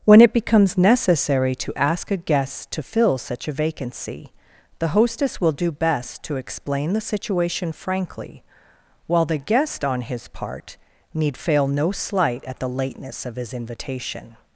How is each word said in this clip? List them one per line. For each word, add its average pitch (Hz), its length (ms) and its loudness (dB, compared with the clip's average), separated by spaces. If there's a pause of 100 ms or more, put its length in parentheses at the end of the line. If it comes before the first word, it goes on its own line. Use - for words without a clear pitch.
When 214 160 10
it 233 140 10
becomes 208 460 4
necessary 151 760 2
to - 200 -6
ask 147 340 -2
a 196 80 0
guest 143 540 -2
to - 100 -6
fill 185 380 0
such - 280 -8
a 156 40 -4
vacancy, 143 800 -6 (480)
the 165 100 -2
hostess 220 500 0
will 165 120 2
do 170 200 -2
best 143 520 -2
to 143 140 -6
explain 143 560 -4
the 214 80 -2
situation 175 720 -4
frankly, - 720 -8 (640)
while 170 200 2
the 156 120 -2
guest 226 480 0
on 127 160 0
his 120 260 -8
part - 480 -10 (380)
need 151 240 0
fail 147 300 2
no 143 240 0
slight 156 540 -2
at 131 140 -10
the 131 80 -4
lateness 131 600 -6
of 117 80 -8
his 120 180 -8
invitation. 120 840 -8 (180)